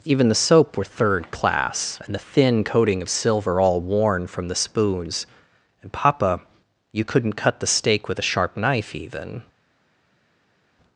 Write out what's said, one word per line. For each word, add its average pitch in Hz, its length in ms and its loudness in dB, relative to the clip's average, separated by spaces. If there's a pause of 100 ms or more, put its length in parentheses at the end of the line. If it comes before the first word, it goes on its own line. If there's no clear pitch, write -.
Even 135 260 2
the 107 60 4
soap - 420 4
were 98 60 -2
third 98 480 0
class, - 720 -2
and 101 100 -4
the 98 40 -6
thin 123 440 2
coating 104 380 2
of 87 80 -8
silver 101 500 0
all 90 220 4
worn 95 460 0
from 90 200 -8
the 90 80 -6
spoons, 92 720 -2 (560)
and 101 80 -16
papa, 95 480 0 (540)
you 107 100 -2
couldn't 110 300 -2
cut - 260 -2
the - 80 -4
steak - 400 0
with 92 120 -4
a 85 40 -6
sharp - 320 -2
knife 120 400 -2
even 85 480 -12 (1500)